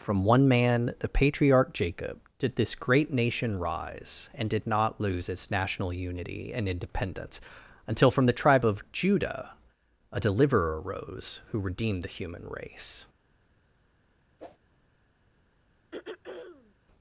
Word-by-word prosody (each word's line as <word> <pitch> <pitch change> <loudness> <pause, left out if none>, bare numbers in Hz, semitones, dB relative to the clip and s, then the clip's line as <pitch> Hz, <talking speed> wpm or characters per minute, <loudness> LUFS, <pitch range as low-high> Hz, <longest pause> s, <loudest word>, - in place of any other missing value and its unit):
From 100 -3 -1
one 125 +5 +7
man 120 -1 +3
the - - -4
patriarch 140 -2 +4
Jacob 85 - -5 0.2
did - - -2
this - - +1
great 145 +4 +2
nation 120 -4 0
rise, 85 -1 -4
and 110 - -4
did 110 -2 -2
not 110 -1 0
lose 95 -4 -3
its 95 +3 -2
national 95 -2 -2
unity 90 +2 -8
and 120 -5 -4
independence 90 -1 -3 0.5
until 110 +4 +6
from 130 +1 +2
the 120 - +6
tribe 135 0 +5
of 105 -2 -1
Judah 190 0 -1 0.5
a - - -5
deliverer 95 - +2
arose - - -5
who 115 - -4
redeemed 100 0 -3
the - - -10
human - - -11
race. - - -3
110 Hz, 120 wpm, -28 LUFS, 95-130 Hz, 0.5 s, one